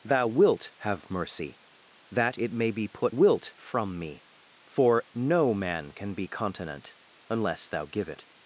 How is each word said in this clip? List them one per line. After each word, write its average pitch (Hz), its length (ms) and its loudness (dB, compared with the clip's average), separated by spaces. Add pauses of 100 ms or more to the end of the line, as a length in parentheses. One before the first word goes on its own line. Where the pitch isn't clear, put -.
Thou 127 240 2
wilt 127 500 4
have 98 320 -4
mercy 85 500 -4 (500)
that 120 280 -2
it 113 140 -2
may 113 200 0
be 107 160 -4
put - 280 -2
wilt 135 460 2
from 101 420 -4
me. 78 280 -10 (420)
For 120 460 4
no 135 400 2
man 85 400 -4
can 101 200 -8
be 90 140 -6
continent 87 720 -8 (320)
unless 104 400 -2
thou 78 160 -4
give 90 240 -4
it. - 180 -14 (180)